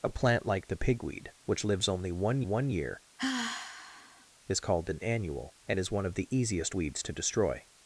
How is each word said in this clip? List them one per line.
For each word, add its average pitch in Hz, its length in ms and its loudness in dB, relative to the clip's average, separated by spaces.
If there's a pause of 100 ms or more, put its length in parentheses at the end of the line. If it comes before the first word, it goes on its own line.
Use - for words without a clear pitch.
A 156 60 0
plant - 380 2
like 98 220 0
the 95 60 0
pigweed, - 560 0 (140)
which - 180 2
lives 104 240 2
only 92 240 0
one 104 300 2
one 120 300 2
year, 76 320 -2 (1500)
is 95 140 0
called 85 280 2
an 80 120 -2
annual 90 540 -2 (120)
and 98 100 0
is 92 140 0
one 101 140 0
of 90 100 -2
the 92 160 -2
easiest 107 460 0
weeds 80 260 -2
to - 120 -6
destroy. 85 520 0 (200)